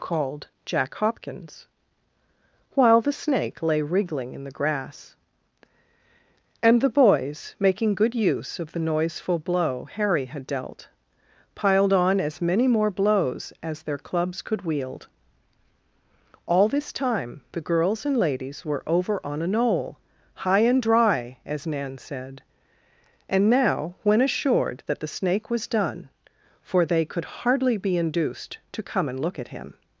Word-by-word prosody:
called 145 -4 -3 0.2
Jack 130 - -1
Hopkins, 215 +2 -5 1.0
while 230 -4 +7
the 285 +5 0
snake 280 - -2
lay 155 -1 +2
wriggling 150 -6 -2
in - - -10
the 140 - -9
grass; 145 0 -4 1.5
and 230 +1 +6
the 275 - +4
boys, 195 - +3
making 200 +2 +2
good 220 +4 +2
use 220 -7 -1
of 165 -1 -7
the 170 - -3
noiseful 160 +2 -1
blow 160 -6 -1
Harry 200 -10 +1
had 135 0 -10
dealt, 135 -3 -7 0.7
piled 195 0 +3
on 190 +1 +4
as 155 -1 -4
many 185 +9 +2
more 215 -4 +3
blows 195 -7 0
as 160 -1 -6
their 150 -2 -4
clubs 175 +4 -3
could 215 -2 -4
wield. 140 -6 -4 1.4
All 185 +4 +5
this 290 +5 -2
time 220 - -3
the 170 - -5
girls 170 +6 0
and 280 -2 +1
ladies 145 - -2
were 150 -2 -3
over 180 +5 0
on 145 +2 -4
a - - -2
knoll 230 +5 0 0.3
"high 190 +2 +2
and 245 +3 +4
dry," 220 - +3
as 150 +1 -6
Nan 140 -3 -5
said, 135 0 -10 0.9
and 195 +3 +4
now, 235 - +2
when 210 +1 +4
assured 260 - +1
that 150 - -2
the 155 - -5
snake 190 +8 -2
was 235 -2 -1
done 220 -4 -2 0.5
for 180 -3 +2
they 165 -2 +2
could 170 +7 -8
hardly 255 -1 +3
be 190 -2 -1
induced 165 -1 -2
to 215 - -6
come 185 -6 -1
and 130 0 -6
look 165 +6 -3
at 125 - -8
him. - - -12
180 Hz, 150 wpm, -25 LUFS, 150-215 Hz, 1.5 s, while